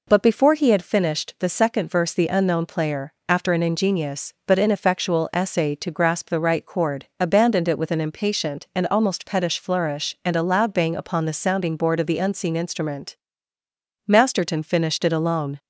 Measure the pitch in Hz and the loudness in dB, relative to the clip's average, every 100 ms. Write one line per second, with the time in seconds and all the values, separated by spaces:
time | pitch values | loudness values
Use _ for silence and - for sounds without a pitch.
0 | _ 208 233 - 285 311 277 202 - 208 | _ 4 4 4 2 4 4 2 2 0
1 | 170 151 - _ 180 - 226 233 160 180 | 0 -2 -8 _ -6 0 0 0 -2 -2
2 | 170 - 170 190 185 170 170 - 156 143 | 0 0 0 2 2 0 -2 -2 -2 -2
3 | 135 _ - 175 - 170 170 165 196 190 | -8 _ -2 -2 2 0 0 0 0 0
4 | 147 143 - _ - 190 214 202 190 185 | -4 -8 -12 _ 0 2 2 2 0 -2
5 | - 165 160 175 190 - 151 147 - 156 | 0 0 0 -2 -2 -2 -2 -2 -8 0
6 | 170 165 - 165 165 165 - - 160 139 | 0 0 -4 -2 0 -2 -4 -2 -2 -2
7 | - _ 170 196 240 202 170 156 156 160 | -10 _ 2 4 4 2 0 -2 -2 -2
8 | 156 - 208 208 156 143 - 185 185 214 | -4 -2 -4 -2 -6 -8 -6 -4 0 2
9 | 214 180 - 190 175 - - 180 160 147 | 2 -2 -4 -2 -2 -4 -2 -2 -2 -4
10 | - - 180 170 175 185 226 190 165 165 | -8 -4 -2 0 0 2 2 2 0 -2
11 | - 170 160 151 190 190 180 160 165 165 | -4 -2 -2 -2 -2 0 -2 0 0 0
12 | 160 160 190 196 175 165 175 - 156 143 | 0 0 -2 -2 -4 -2 -4 -4 -4 -6
13 | - - _ _ _ _ _ _ _ _ | -10 -20 _ _ _ _ _ _ _ _
14 | - 214 254 - 175 156 156 170 160 - | 4 4 4 0 0 -2 0 0 0 0
15 | 170 160 165 165 143 143 | 0 2 0 -2 -4 -6